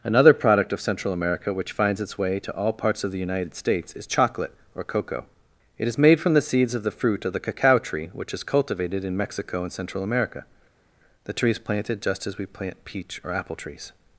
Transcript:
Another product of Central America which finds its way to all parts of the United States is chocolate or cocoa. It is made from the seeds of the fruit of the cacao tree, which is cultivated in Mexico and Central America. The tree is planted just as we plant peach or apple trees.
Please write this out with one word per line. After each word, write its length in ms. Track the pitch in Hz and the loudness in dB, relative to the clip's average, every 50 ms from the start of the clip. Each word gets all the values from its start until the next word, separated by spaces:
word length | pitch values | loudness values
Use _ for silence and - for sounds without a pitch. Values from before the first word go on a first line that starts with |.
| _ | _
Another 300 | 110 110 123 143 156 131 | 2 4 8 10 8 8
product 400 | - - 117 104 101 98 - 101 | 8 6 6 6 6 4 0 -2
of 80 | - | -4
Central 320 | - - 101 87 - 101 92 | -2 -2 -4 -2 -2 -4 -2
America 400 | 87 87 87 87 - - 104 95 | 0 0 0 0 0 -2 -4 -4
which 200 | 95 92 - - | -2 -4 -6 -2
finds 280 | - 107 104 101 95 | 0 2 2 2 0
its 160 | 107 - - | -4 -8 -4
way 220 | - 98 92 95 98 | -4 -2 -2 -2 -2
to 160 | - - - | -4 -8 -6
all 180 | - 101 113 107 | -2 -2 -2 -2
parts 300 | - - 110 104 - - | 0 -2 -2 -2 0 -4
of 80 | 98 | -6
the 80 | 92 95 | -4 -4
United 340 | 92 90 92 95 90 80 - | -4 -2 -2 -4 -4 -6 -8
States 380 | - - 123 107 87 - - - | -4 -2 0 0 0 -2 -8 -16
is 140 | - - | -16 -10
chocolate 460 | - - - 127 113 - 92 82 - - _ _ _ _ | -4 2 2 2 2 0 -6 -6 -6 -8 _ _ _ _
or 100 | - 90 | -10 -10
cocoa. 420 | - - 107 92 - 73 62 - _ _ _ _ _ _ _ _ _ _ | -4 -4 -4 -4 -2 -8 -8 -8 _ _ _ _ _ _ _ _ _ _
It 100 | - 113 | -4 -4
is 100 | 117 110 | -2 2
made 220 | - 143 151 165 151 | 6 8 8 8 6
from 140 | - 180 156 | 4 4 4
the 80 | 151 | 4
seeds 320 | 135 - - 127 127 117 120 | 2 4 2 2 2 2 0
of 80 | 117 | -2
the 80 | 104 107 | -2 -4
fruit 340 | - - - 117 104 95 - | -4 0 0 0 0 0 -4
of 100 | 95 90 | -4 -4
the 60 | 92 | -4
cacao 380 | - - 104 - - 135 131 | -6 -6 -4 2 4 6 6
tree, 320 | 117 - - - 78 80 90 - | 4 2 -2 -6 -6 -6 -8 -10
which 200 | - - - - | -10 -8 -8 -8
is 100 | 92 - | -10 -6
cultivated 640 | - - 143 139 - 101 90 90 87 95 98 95 | 0 0 0 0 0 -2 -4 -2 -2 -2 -4 -4
in 120 | 95 92 | -2 -2
Mexico 440 | 98 101 - - - 101 - - 90 | -2 -4 -4 -4 -8 -8 -4 -4 -4
and 100 | 90 87 | -4 -6
Central 320 | - - 92 87 - 95 95 | -6 -8 -10 -6 -6 -6 -4
America. 420 | 101 120 127 113 - - 71 - _ _ _ _ _ _ _ _ _ _ _ _ _ _ _ _ | -2 0 -2 -2 -2 -6 -14 -16 _ _ _ _ _ _ _ _ _ _ _ _ _ _ _ _
The 80 | - | -10
tree 180 | - - 127 117 | -4 0 0 0
is 80 | 110 - | 0 0
planted 440 | - - 104 104 104 - 117 101 | -4 -4 -4 -4 -2 -4 -6 -4
just 240 | - 101 95 - - | -2 -4 -4 -2 -6
as 100 | 104 98 | -8 -6
we 100 | - 98 | -8 -10
plant 380 | - - - 95 92 - _ _ | -10 -8 -8 -8 -8 -8 _ _
peach 360 | - - 98 90 - - - | -12 -10 -10 -10 -10 -14 -12
or 100 | - - | -8 -6
apple 220 | 87 95 90 - 80 | -6 -6 -6 -6 -12
trees. 380 | - - 76 69 - - - _ _ _ _ _ | -10 -10 -14 -14 -14 -18 -20 _ _ _ _ _